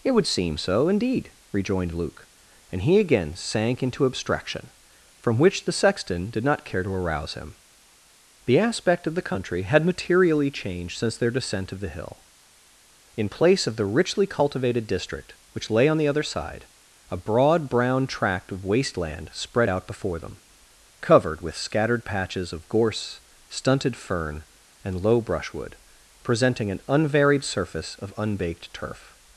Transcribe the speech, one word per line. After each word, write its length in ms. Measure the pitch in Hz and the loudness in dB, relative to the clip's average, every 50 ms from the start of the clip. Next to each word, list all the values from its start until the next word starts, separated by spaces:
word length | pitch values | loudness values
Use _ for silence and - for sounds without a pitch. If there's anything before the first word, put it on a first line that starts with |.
| _ | _
"It 80 | 254 | 4
would 160 | 262 220 170 | 2 4 2
seem 300 | - - - 90 82 76 | 2 0 0 0 0 -2
so, 320 | - - - 90 110 147 175 | -4 -2 0 2 2 4 2
indeed," 420 | 202 208 233 254 262 - - - - _ _ _ | 2 2 0 0 0 -2 -4 -6 -20 _ _ _
rejoined 420 | - 101 95 - 98 92 90 85 82 | -4 -4 -2 0 -2 -2 -2 -2 -2
Luke; 340 | 85 85 71 - - - _ _ _ _ _ - - _ _ | -4 -6 -6 -6 -14 -20 _ _ _ _ _ -20 -20 _ _
and 100 | - 95 | -6 -2
he 180 | 90 143 185 214 | 2 4 4 4
again 360 | 214 160 135 104 82 76 85 | 4 4 2 2 2 -2 -6
sank 480 | - - - - 110 107 117 127 - 135 | -8 -8 -4 -2 0 0 0 0 0 -2
into 220 | 127 - - 143 | -4 0 2 0
abstraction, 680 | 131 127 - - - 90 76 - - - - - - - - _ _ - - _ _ _ _ | 0 0 -2 -2 -2 -4 -4 -4 -10 -10 -10 -12 -14 -20 -20 _ _ -20 -20 _ _ _ _
from 180 | - 120 113 | -2 0 2
which 280 | 120 156 196 - - - | 6 4 4 4 2 -4
the 60 | 190 | -4
sexton 600 | 175 - - 202 196 - - - 92 87 90 113 | -2 2 2 2 2 0 -4 -4 -4 -4 -4 -4
did 120 | - 110 113 | -4 -2 0
not 220 | 143 147 - - | 0 0 -2 -4
care 160 | - - 95 | -4 -4 -4
to 120 | 90 101 98 | -2 -2 -2
arouse 420 | 92 90 85 80 71 - - - | -2 -2 -2 -2 -2 -4 -6 -10
him. 220 | - 69 - - _ _ _ _ _ _ _ _ _ _ _ _ _ _ _ _ _ - | -12 -12 -14 -18 _ _ _ _ _ _ _ _ _ _ _ _ _ _ _ _ _ 0
The 120 | - 120 | 2 4
aspect 480 | 160 214 233 226 - - 185 175 175 - | 4 4 2 -2 0 2 2 2 2 0
of 80 | 165 160 | -4 -4
the 80 | 180 | -4
country 400 | - - - 98 92 - 90 87 | -4 -4 -6 -6 -4 -4 -4 -4
had 240 | 95 95 147 156 160 | -2 4 4 4 4
materially 640 | 180 180 - - - 175 180 185 170 156 151 143 139 | 4 0 -2 0 2 4 4 6 4 4 2 2 0
changed 480 | - - - 104 87 87 87 85 - | -2 -4 -8 -6 -6 -6 -8 -8 -6
since 200 | - 120 113 - | -2 -2 -2 0
their 140 | - 123 117 | 0 0 0
descent 400 | 120 131 - - - 95 92 - | 0 -2 -4 -2 -4 -4 -4 -6
of 80 | 101 95 | -8 -8
the 100 | 101 87 | -8 -8
hill. 340 | - 82 - - - - - _ _ _ _ _ _ _ _ _ _ _ _ _ _ _ _ _ - | -8 -10 -12 -12 -14 -18 -20 _ _ _ _ _ _ _ _ _ _ _ _ _ _ _ _ _ -4
In 140 | - 107 101 | -4 -4 -4
place 380 | - - 156 175 196 185 - | 0 4 6 6 6 4 2
of 80 | 139 117 | -2 -2
the 100 | 113 104 | 0 -2
richly 400 | 98 107 147 - - - 214 196 | 2 2 2 0 0 0 -2 -2
cultivated 600 | 196 - - 147 143 - 135 127 123 117 120 110 | -2 2 0 0 0 0 0 0 0 0 0 -2
district 480 | 104 98 90 - - - 69 - - - - - _ | -2 -4 -4 -4 -6 -10 -12 -12 -16 -20 -20 -20 _
which 180 | _ 113 - - | _ -12 -6 0
lay 180 | 107 110 127 | 4 4 4
on 100 | 156 156 | 4 4
the 100 | 160 151 | 2 2
other 160 | 147 143 147 151 | 2 0 0 -4
side, 440 | - - 87 80 76 - - - - _ _ _ _ _ _ _ - | -4 -6 -6 -6 -6 -10 -14 -18 -20 _ _ _ _ _ _ _ -10
a 60 | 92 | -10
broad 520 | 90 - - 104 123 135 147 165 175 151 127 | -8 -2 2 4 4 6 6 4 4 2 0
brown 380 | 123 120 123 127 131 131 135 | 2 2 2 4 2 2 0
tract 440 | 131 - - 113 104 92 95 - - | -2 -2 0 0 0 0 -2 -4 -8
of 140 | 101 92 98 | -12 -8 0
waste 320 | 92 104 127 139 - - | 2 2 2 2 0 -4
land 320 | 92 85 78 73 - 78 - | -4 -4 -4 -6 -10 -12 -14
spread 380 | - - - - - 123 117 | -12 -12 -12 -2 2 2 2
out 220 | 104 92 92 - - | 2 2 -2 -4 -8
before 320 | 110 - - 98 85 80 | -12 -6 -6 -6 -6 -6
them, 200 | - 52 - - _ _ _ _ _ _ _ _ _ _ _ _ | -8 -12 -16 -18 _ _ _ _ _ _ _ _ _ _ _ _
covered 400 | - - 165 131 - 85 80 78 | 4 6 6 6 6 2 -6 -6
with 160 | 87 80 - | -8 -10 -8
scattered 480 | - - - - 107 107 113 120 117 - | -8 -10 -4 -2 0 0 2 0 -2 -2
patches 480 | - 104 98 95 - - 98 90 87 | -6 -4 -4 -4 -4 -4 -6 -6 -6
of 160 | - 78 - - | -8 -12 -10 -2
gorse, 540 | - 110 117 110 - - - - - - _ _ _ _ - _ | 2 2 2 2 0 -4 -12 -12 -16 -18 _ _ _ _ -20 _
stunted 480 | - - - 131 131 139 - 139 120 | -14 -2 2 2 2 2 0 -2 -4
fern, 480 | - - - 98 87 80 76 73 78 - _ _ _ _ _ _ _ - | -4 -8 -6 -4 -4 -4 -6 -6 -10 -12 _ _ _ _ _ _ _ -8
and 160 | 101 92 90 | -6 -6 0
low 200 | 90 107 120 120 | 2 4 4 4
brushwood, 560 | 110 - 85 78 - - - 76 60 - - - _ _ - - _ _ _ _ | 2 0 -4 -4 -4 -8 -10 -10 -10 -12 -14 -20 _ _ -20 -20 _ _ _ _
presenting 480 | - - 120 110 127 127 123 - 117 101 | -2 -2 0 2 2 2 2 0 -2 -4
an 120 | 95 - - | -4 -6 -2
unvaried 560 | - 135 147 160 143 143 147 143 143 143 135 | 0 2 2 2 4 4 4 4 6 4 2
surface 540 | 135 - - 104 90 - - 80 76 - - | 0 -2 -4 -4 -4 -4 -6 -8 -8 -8 -12
of 180 | - 104 98 - | -12 -12 -12 -6
unbaked 560 | - 107 110 104 95 92 85 82 - - - | -4 -2 -2 -2 -2 -4 -4 -6 -8 -14 -18
turf. 460 | - - - - - - - - - _ _ _ - | -12 -12 -10 -10 -12 -14 -18 -20 -20 _ _ _ -20